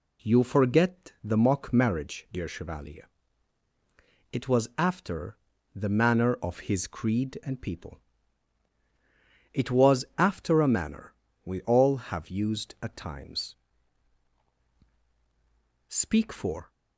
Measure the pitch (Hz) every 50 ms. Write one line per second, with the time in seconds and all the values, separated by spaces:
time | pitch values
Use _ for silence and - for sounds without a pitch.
0 | _ _ _ _ _ 107 113 123 123 - - 143 131 127 120 156 180 185 - _
1 | _ - _ _ - 107 110 110 113 123 143 - - - - 120 127 117 90 78
2 | 73 - - - - _ - 87 82 78 - - 82 80 80 76 71 76 76 -
3 | - _ _ _ _ _ _ _ _ _ _ _ _ _ _ _ _ _ _ _
4 | _ _ _ _ _ _ - 123 - - 127 120 113 - _ - 165 185 180 -
5 | _ - 87 78 85 101 - _ _ _ _ _ _ _ _ 95 104 101 101 107
6 | 117 117 117 117 117 123 123 - - 87 87 - - - 104 92 - - - -
7 | - 113 110 120 135 131 - - - 135 135 - - 127 117 - - - - _
8 | _ _ _ _ _ _ _ _ _ _ _ _ _ _ _ _ _ _ _ _
9 | _ _ _ _ _ _ _ _ _ _ _ 139 123 - 123 127 131 139 139 123
10 | - _ _ - 170 202 190 - _ - 165 156 151 139 117 95 80 73 - -
11 | - - _ _ _ _ _ _ _ 92 92 92 - - 120 123 135 139 139 127
12 | 110 - - 82 80 - 90 98 104 107 110 104 - _ - _ - - _ -
13 | - 82 73 67 69 - - - - - - _ _ _ _ _ _ _ _ _
14 | _ _ _ _ _ _ _ _ _ _ _ _ _ _ _ _ _ _ _ _
15 | _ _ _ _ _ _ _ _ _ _ _ _ _ _ _ _ _ _ - -
16 | - _ - 220 220 - - - - 95 78 85 87 _ _ _ _ _ _